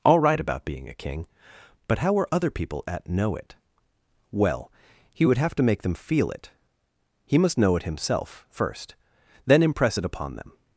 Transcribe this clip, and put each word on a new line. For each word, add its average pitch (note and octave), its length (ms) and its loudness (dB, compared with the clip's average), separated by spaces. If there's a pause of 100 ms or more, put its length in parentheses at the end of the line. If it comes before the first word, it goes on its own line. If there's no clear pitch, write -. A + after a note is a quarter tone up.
All E3 160 6
right D3+ 200 2
about - 260 -6
being C2+ 240 -10
a - 40 -16
king, D2 340 -10 (600)
but A2 120 0
how F#3+ 140 0
were G3 180 0
other F3 180 0
people D2+ 380 -6
at F2 200 -8
know F#2 280 0
it? - 200 -14 (760)
Well, F2+ 400 0 (420)
he - 120 2
would B2 120 4
have D#3 180 -2
to C#3 80 2
make A2+ 180 2
them F2+ 120 -2
feel G2+ 380 -2
it. - 220 -14 (720)
He C#3 120 2
must F3+ 200 2
know F#2+ 180 4
it E2 80 -2
himself, - 680 -6
first; - 460 -6 (500)
then D3 160 6
impress C#3 380 0
it F2+ 60 -4
upon D2 320 -8
them. - 220 -16 (180)